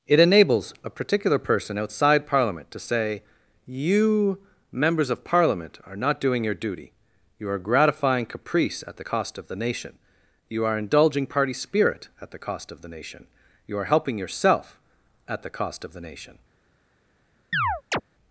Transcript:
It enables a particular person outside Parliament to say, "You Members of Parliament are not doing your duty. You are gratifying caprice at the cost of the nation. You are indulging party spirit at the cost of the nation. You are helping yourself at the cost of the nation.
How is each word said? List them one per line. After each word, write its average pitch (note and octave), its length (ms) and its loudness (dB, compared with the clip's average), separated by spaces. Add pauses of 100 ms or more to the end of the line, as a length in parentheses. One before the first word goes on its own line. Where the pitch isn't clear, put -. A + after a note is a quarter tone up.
It D3 120 6
enables E3+ 540 6 (100)
a A#2+ 60 -10
particular G3 480 0
person G#2+ 400 0
outside D3 480 2
Parliament G#2+ 460 0
to G#2+ 80 -12
say, G#2+ 440 -4 (420)
"You G3 760 2 (320)
Members D3+ 360 2
of A#2+ 160 -2
Parliament A#2 600 0
are F#2+ 120 -14
not C3+ 240 -2
doing B2 240 0
your G#2+ 80 -2
duty. F2 400 -6 (440)
You G2+ 120 -6
are G2 100 -2
gratifying B2+ 680 0
caprice - 600 -4
at - 80 -14
the - 80 -14
cost - 380 -4
of - 80 -14
the F#2+ 100 -8
nation. A#2 400 -6 (520)
You A2 160 -4
are A2 120 0
indulging C#3 480 2
party C3+ 300 -2
spirit - 540 -2 (120)
at - 120 -16
the E2 60 -16
cost - 320 -8
of D#2+ 120 -16
the E2+ 60 -14
nation. - 380 -14 (380)
You G#2 120 -6
are G2 80 -4
helping D3 320 0
yourself G2+ 640 -2 (440)
at A2+ 180 -8
the E2 60 -10
cost - 360 -6
of E2+ 80 -14
the F2+ 80 -14
nation. - 380 -16 (1900)